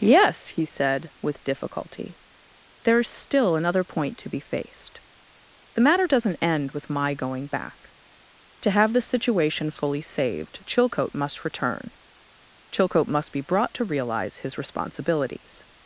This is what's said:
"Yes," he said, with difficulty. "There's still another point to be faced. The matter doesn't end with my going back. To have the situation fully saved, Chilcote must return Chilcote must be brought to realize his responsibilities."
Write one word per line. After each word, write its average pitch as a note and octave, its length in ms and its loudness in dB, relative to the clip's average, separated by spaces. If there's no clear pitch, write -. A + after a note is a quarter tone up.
"Yes," B3 560 6
he D#3+ 80 0
said, C#3 460 -2
with D3+ 220 -4
difficulty. - 720 -6
"There's A#3 220 4
still A#3 480 2
another F3 280 2
point D3 340 -4
to - 120 -12
be C#3 100 -6
faced. - 600 -8
The A#3 120 6
matter F#4 200 4
doesn't A3+ 340 2
end D3 300 0
with - 180 -8
my C#3+ 240 0
going C3 320 -4
back. - 480 -8
To G3+ 100 2
have G#3+ 220 4
the B3 80 4
situation F3+ 680 0
fully C#3+ 320 -2
saved, A2+ 640 -4
Chilcote - 480 0
must C#3+ 320 -4
return - 460 -4
Chilcote F3 360 2
must D3 240 0
be C#3+ 100 -2
brought F#3+ 340 0
to A#3+ 100 -2
realize A#2+ 540 -2
his - 180 -6
responsibilities." - 1080 -4